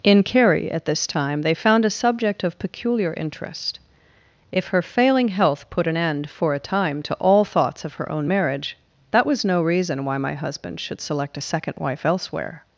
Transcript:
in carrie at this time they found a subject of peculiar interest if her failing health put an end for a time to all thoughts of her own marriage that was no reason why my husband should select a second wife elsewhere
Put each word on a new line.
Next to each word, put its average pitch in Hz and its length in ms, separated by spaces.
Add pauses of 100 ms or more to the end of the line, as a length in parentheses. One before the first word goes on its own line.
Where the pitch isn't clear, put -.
in 202 200
carrie 226 480
at - 140
this 151 200
time 147 380
they 160 100
found 220 320
a 214 60
subject 233 520
of 175 140
peculiar 208 580
interest - 640 (720)
if 190 160
her 180 140
failing 254 460
health 180 420
put 175 160
an 165 100
end 151 340
for 156 240
a 143 60
time 151 440
to - 120
all 196 300
thoughts - 400
of 151 100
her - 160
own 151 180
marriage 151 500 (340)
that 247 160
was 277 200
no 180 180
reason 165 420
why 135 140
my 139 160
husband 143 460
should - 200
select 143 360
a 139 40
second 151 400
wife 139 260
elsewhere 165 600 (140)